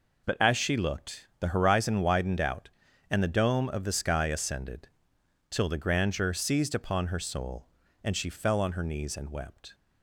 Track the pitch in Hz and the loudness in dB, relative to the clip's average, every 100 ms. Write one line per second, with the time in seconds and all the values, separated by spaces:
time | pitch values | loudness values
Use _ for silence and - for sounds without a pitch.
0 | _ _ - - 113 123 - 131 82 76 | _ _ -6 4 4 4 0 0 0 -2
1 | - - - _ 92 92 92 104 113 107 | -10 -18 -20 _ 0 4 6 6 4 2
2 | 87 90 92 90 73 65 - _ _ _ | 4 2 2 0 -2 -4 -12 _ _ _
3 | _ 101 90 107 113 127 131 101 95 - | _ 0 2 4 2 2 0 -2 -2 -2
4 | - 82 80 76 - 67 65 62 - _ | 0 2 2 -2 -4 -6 -8 -10 -16 _
5 | _ _ _ _ _ - 92 80 90 87 | _ _ _ _ _ -2 0 0 0 2
6 | 98 95 92 90 - 143 147 - - 95 | 2 0 -2 -2 -2 0 0 -4 -2 -2
7 | 87 87 - 71 64 62 - _ _ _ | -2 -4 -4 -6 -6 -10 -14 _ _ _
8 | - 92 90 - 110 104 95 90 82 76 | -4 -4 -6 -4 0 0 0 -2 -4 -4
9 | 73 73 71 73 65 _ - - _ _ | -6 -8 -8 -10 -10 _ -20 -20 _ _